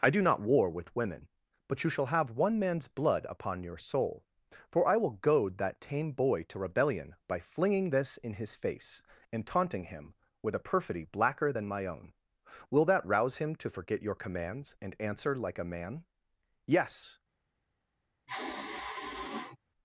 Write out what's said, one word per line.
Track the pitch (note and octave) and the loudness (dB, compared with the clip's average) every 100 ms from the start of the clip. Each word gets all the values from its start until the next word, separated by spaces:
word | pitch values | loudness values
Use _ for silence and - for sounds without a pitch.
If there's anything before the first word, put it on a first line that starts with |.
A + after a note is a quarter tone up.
I | C#3 | 6
do | F#3 | 6
not | F3+ G2+ | 4 4
war | G#2 C3+ F#2+ | 4 6 6
with | E2 E2+ | 0 -6
women, | A#2+ A2+ D2 - _ _ _ - | -2 -2 -4 -14 _ _ _ -8
but | C3 | -2
you | E3 | 0
shall | - C3 | 0 2
have | E3 C3+ | 2 0
one | A2+ F#3 A3+ | 2 2 2
man's | F#3 E3+ - | 0 0 -4
blood | - D3 F2 - | 0 2 2 0
upon | F#2+ G#2 F#2 | -6 -6 -4
your | F2 F2 | -6 -10
soul, | - C#3 G#2 - _ _ _ - - | -4 -2 -2 -4 _ _ _ -20 -2
for | E3 E3+ | 2 4
I | G#3+ | 4
will | F#3 G2+ | 2 2
goad | D3 D3+ G2 F#2+ | 4 4 4 0
that | F#2+ - | -4 -4
tame | - C#3+ D#3 | -6 -4 -4
boy | C3 C3 F#2 | 0 2 2
to | E2 G2 | -2 -6
rebellion | F#2 G2 C#3+ F#2+ D2 F2 - | -2 2 2 0 -8 -16 -6
by | F2+ | -6
flinging | - - F#3+ G3 F#3 | -4 0 2 2 2
this | C3+ C#3 - | 2 0 -6
in | A#2+ | -8
his | G#2 G#2+ | -6 -6
face | - G2+ - - - _ - _ | -4 -4 -4 -10 -14 _ -20 _
and | A2+ | -6
taunting | G#2+ F3+ F3+ G2+ | 0 0 0 -4
him | - D#2+ D2+ _ _ _ | -8 -12 -14 _ _ _
with | A2 | -4
a | F#2+ | -4
perfidy | - F#3 - F2 | 0 0 0 -6
blacker | D#2+ G2 A#2 C#3+ D3 | -6 2 2 4 0
than | A#2+ G#2 | 0 -2
my | G2+ | -4
own. | F#2 D2+ - _ _ _ - - - | -4 -6 -12 _ _ _ -20 -20 2
Will | C#3 | 4
that | D#3+ F#3+ | 6 2
rouse | F2+ G2+ B2 - | 4 4 4 0
him | D#3 D#3+ | -4 -4
to | - | -6
forget | - - G#2 | -8 -4 -2
your | G#2 | -2
commands | F#2+ G#2 F2+ E2+ B2 C#3+ - | -4 -4 -4 -4 -6 -12 -12
and | G2+ - | -12 -6
answer | G#2+ G2+ D3 | -6 -2 -2
like | C3+ F#2+ - | -2 -4 -4
a | F2 | -6
man?" | F2 F2 D3+ - _ _ _ _ _ | -6 -6 -10 -14 _ _ _ _ _
"Yes!" | - E3 - - - - _ _ _ _ _ _ _ _ _ _ - - - - - - C6 - B5+ C6 B5+ C6+ - - _ _ | 2 2 2 -6 -10 -16 _ _ _ _ _ _ _ _ _ _ -10 -8 -6 -6 -6 -6 -6 -6 -6 -6 -6 -6 -8 -16 _ _